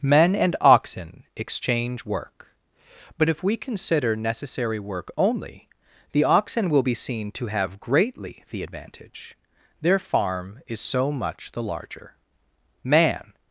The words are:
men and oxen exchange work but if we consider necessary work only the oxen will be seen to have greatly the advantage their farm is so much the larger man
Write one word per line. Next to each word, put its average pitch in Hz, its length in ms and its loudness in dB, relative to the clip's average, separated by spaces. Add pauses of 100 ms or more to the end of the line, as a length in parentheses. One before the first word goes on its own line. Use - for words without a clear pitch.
men 156 320 6
and 185 260 2
oxen 117 720 4
exchange 120 720 -4
work - 480 -6 (640)
but 156 100 4
if 160 160 -2
we 214 140 0
consider 147 580 -2
necessary 113 640 -4
work 98 380 -8
only 196 500 -2 (440)
the 147 120 4
oxen 185 460 2
will 143 120 6
be 120 140 0
seen 107 380 -4
to 120 140 -6
have 98 340 -4
greatly 139 680 -2
the 98 140 -6
advantage - 800 -14 (420)
their 180 180 2
farm 98 680 -2
is 113 160 -2
so 131 280 2
much 104 420 -6
the 120 100 -4
larger 82 520 -8 (680)
man 135 480 2 (180)